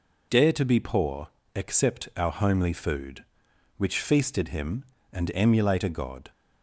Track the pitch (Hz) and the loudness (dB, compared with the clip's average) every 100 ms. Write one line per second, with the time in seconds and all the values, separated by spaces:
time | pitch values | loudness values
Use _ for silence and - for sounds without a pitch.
0 | _ _ _ 120 156 156 131 117 - 107 | _ _ _ 4 4 2 2 2 2 -2
1 | 73 69 78 _ _ - - - 131 - | -2 -6 -12 _ _ -10 -4 0 0 -2
2 | - - 85 - 101 95 90 82 92 71 | -12 -4 -4 0 2 2 0 -2 -4 -4
3 | 67 67 _ _ _ _ _ - 95 - | -8 -16 _ _ _ _ _ -4 -4 -4
4 | - 147 135 - 82 80 73 113 - _ | 0 0 2 -4 -4 -4 -6 -6 -10 _
5 | _ 90 87 90 110 113 104 95 92 78 | _ -6 -4 2 4 4 2 0 -2 -4
6 | 65 65 - _ _ _ | -8 -10 -18 _ _ _